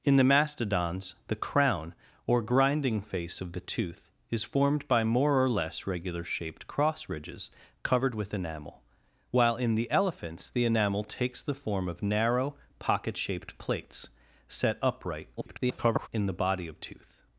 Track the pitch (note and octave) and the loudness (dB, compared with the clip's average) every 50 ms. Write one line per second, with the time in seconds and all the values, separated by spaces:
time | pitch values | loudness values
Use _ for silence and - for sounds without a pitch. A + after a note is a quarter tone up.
0 | _ C#3+ C#3 C3+ B2+ C3 C#3 C#3+ D3+ D3 - - A#2+ G2+ G2 F2+ F2 E2+ F2 F#2 | _ 6 6 6 8 6 6 4 4 2 -2 -4 0 0 2 2 2 0 -2 -4
1 | F#2+ - - _ _ - A2 - - - - C#3+ C#3+ C3 G2+ D#2+ D#2 E2 - _ | -6 -8 -10 _ _ -6 -4 -4 -4 0 2 4 4 4 2 0 -4 -8 -12 _
2 | - - _ _ _ - A#2+ A#2+ G#2 - B2 C3 C3+ C3+ C#3+ D#3 C#3 B2+ A2 G#2 | -20 -20 _ _ _ 2 2 2 2 2 4 4 4 4 2 0 0 0 0 0
3 | G2 - - F2+ E2+ E2+ - - F#2 F2 F2 F2+ - - - - G#2 E2+ - - | -2 -2 -4 -4 -4 -4 -6 -6 -6 -6 -6 -8 -8 -4 -2 -2 -2 -2 -4 -12
4 | - _ _ _ _ _ A#2+ A2 - - - C#3 C#3 C#3+ D3 D3 - _ B2+ A#2 | -20 _ _ _ _ _ -4 -4 -4 -2 0 2 2 2 2 0 0 _ 2 2
5 | A2 A2 A2+ B2 C#3 D3 C#3+ C3+ C3 C3 A#2 F#2+ D#2+ D#2+ - - - G2 F#2 F2 | 4 2 2 2 2 4 4 2 2 2 2 0 -2 -2 -6 -6 -4 -4 -4 -2
6 | E2+ F#2 E2+ E2+ E2 - - - E2+ D#2+ D#2 - - - - - D3 D#3 D3+ - | -4 -4 -4 -4 -4 -4 -6 -6 -6 -8 -8 -10 -16 -8 -2 0 0 0 0 -4
7 | - - E2+ D#2 D2+ D2+ - - - - - - - - _ _ _ - B2+ B2 | -8 -6 -6 -6 -6 -10 -10 -10 -12 -12 -12 -20 -20 -20 _ _ _ 2 2 2
8 | B2+ C3 A#2 G#2+ G2+ G2+ - G2 F2+ E2 D#2 D#2 D2+ - - - _ _ _ _ | 2 0 0 -2 -4 -4 -4 -4 -4 -4 -4 -6 -8 -12 -14 -16 _ _ _ _
9 | _ _ _ _ _ _ - B2 A#2+ A#2+ A#2 A#2 B2+ A#2 A2 A2 A#2 - C3 E3 | _ _ _ _ _ _ 2 4 4 4 2 0 0 2 2 2 0 0 0 0
10 | G3+ F#3+ - - - E2 D#2+ - - - _ B2 A#2+ A#2 A2+ A2+ G#2+ G2+ G2 G2+ | 0 0 -2 -4 -10 -10 -8 -10 -12 -6 _ 0 2 2 4 4 2 2 2 0
11 | G#2+ - - - B2 B2+ - - - - C3+ - - - G2+ F#2+ F#2 F#2 F2 - | -2 -4 -4 -4 -4 -4 -4 -6 -6 -6 -8 -4 -4 -2 -2 0 0 -2 -2 -2
12 | G2+ G2+ G#2 G#2+ A2+ A#2 B2 B2 C3 C#3+ C#3 - - _ _ _ - - G#2 G2+ | 0 0 2 2 2 2 2 2 0 -2 -4 -10 -20 _ _ _ 0 0 0 2
13 | - A2+ G#2+ - - - F#2+ F2 - - - _ - - A2+ E2+ - _ - - | 0 -4 -4 -4 -4 -4 -4 -4 -6 -10 -16 _ -4 -4 -4 -4 -4 _ -12 -12
14 | - - - _ _ _ _ _ _ _ - - - A2+ G#2+ - - C3 - - | -12 -14 -18 _ _ _ _ _ _ _ -4 0 0 0 0 2 0 -2 -2 -2
15 | - F2+ D#2 D#2 E2 - _ - - - - - - B2 - - - A#2+ A2+ - | -6 -6 -6 -6 -8 -12 _ -12 -10 -10 -6 -2 -2 -2 -2 2 0 2 2 2
16 | - - - A2 G#2 G2 F2 - F#2 F#2 F#2+ F#2 F2 D#2+ D2+ _ - - - - | -4 -2 -2 0 0 0 0 0 0 0 0 -2 -4 -10 -8 _ -12 -12 -12 -18
17 | - _ - _ _ _ _ | -20 _ -20 _ _ _ _